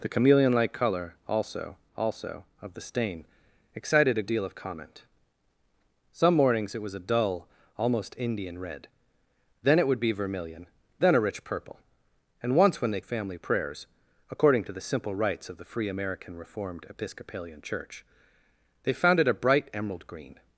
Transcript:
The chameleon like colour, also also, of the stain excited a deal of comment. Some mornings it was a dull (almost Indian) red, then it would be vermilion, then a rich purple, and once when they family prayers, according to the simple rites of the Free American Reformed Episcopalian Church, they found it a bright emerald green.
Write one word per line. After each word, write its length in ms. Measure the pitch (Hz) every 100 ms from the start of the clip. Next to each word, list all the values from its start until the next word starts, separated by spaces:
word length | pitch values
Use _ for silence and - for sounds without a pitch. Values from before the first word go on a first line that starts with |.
The 80 | -
chameleon 440 | - 127 139 135
like 200 | 120 117
colour, 400 | - 120 92 85 - -
also 500 | 110 101 82 80 85 _ -
also, 480 | 107 - 87 82 - _
of 140 | 101
the 80 | 90
stain 440 | - 123 110 82 78 _ _ _ _
excited 440 | - - 151 143 113
a 100 |
deal 200 | 101 113
of 100 | 95
comment. 500 | - 95 82 76 - _ _ _ _ _ _ _ _ _ _ _
Some 240 | - 170 165
mornings 360 | 135 113 104
it 100 | 117
was 120 | 104
a 60 | 95
dull 480 | 92 117 104 90 - _ _ -
(almost 380 | 120 120 101 -
Indian) 400 | 120 107 92 87
red, 300 | 90 73 - _ _ _ _ _ _ _
then 160 | 135 165
it 80 | 139
would 100 | 120
be 140 | 117
vermilion, 560 | 101 98 95 82 80 87 _ _ _
then 160 | 180 139
a 40 |
rich 220 | 104 -
purple, 380 | - 98 - - _ _ _ _ _ _
and 140 | 123
once 260 | 139 196 -
when 120 | 117
they 80 | 101
family 380 | - 117 98 87
prayers, 480 | - 107 73 73 - _ _ _ _
according 340 | - 151 127
to 80 | 98
the 180 | 92 -
simple 240 | 131 107
rites 340 | 98 107 85 -
of 80 | 85
the 140 | 87
Free 180 | 120 104
American 480 | 95 98 90 - 85
Reformed 480 | 85 - 95 85 -
Episcopalian 720 | - 101 - - 98 85 76
Church, 420 | - 95 - - _ _ _ _ _ _ _ _
they 100 | -
found 280 | 131 175 180
it 80 | 131
a 40 |
bright 380 | 107 123 143 -
emerald 340 | 107 107 90 -
green. 320 | 82 67 - _